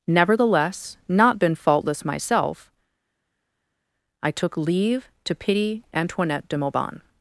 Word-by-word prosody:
Nevertheless, 180 -1 +3
not 220 +6 +5
been 175 -4 +2
faultless 150 -2 +1
myself, - - -2 1.5
I 150 - 0
took 175 +3 -4
leave 195 +11 0 0.2
to 175 - -2
pity 210 +5 -1
Antoinette 160 -2 -2
de 155 - -3
Mauban. 140 -2 -3
175 Hz, 110 wpm, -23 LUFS, 155-210 Hz, 1.5 s, not